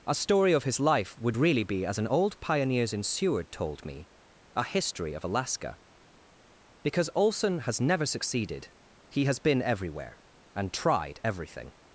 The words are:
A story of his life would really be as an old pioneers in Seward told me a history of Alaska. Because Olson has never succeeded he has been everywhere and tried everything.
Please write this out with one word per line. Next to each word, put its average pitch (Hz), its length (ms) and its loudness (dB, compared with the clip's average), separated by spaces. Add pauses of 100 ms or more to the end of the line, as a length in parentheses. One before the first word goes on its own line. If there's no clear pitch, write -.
A 147 80 0
story 190 360 4
of 147 120 4
his - 160 0
life 139 400 2
would 113 180 0
really 131 300 4
be 92 200 -2
as 101 140 -2
an 110 80 0
old 175 340 0
pioneers 131 540 0
in 104 80 -2
Seward 123 480 -2
told 76 340 -6
me 73 240 -12 (460)
a 120 80 -2
history 92 520 -4
of 78 100 -8
Alaska. 95 560 -4 (1000)
Because 160 340 0
Olson 196 440 2
has 120 200 -4
never 156 260 2
succeeded 95 600 -4 (420)
he 139 140 2
has 135 140 2
been 135 240 2
everywhere 80 580 -4 (340)
and 98 180 -2
tried 85 520 0
everything. 82 480 -6 (220)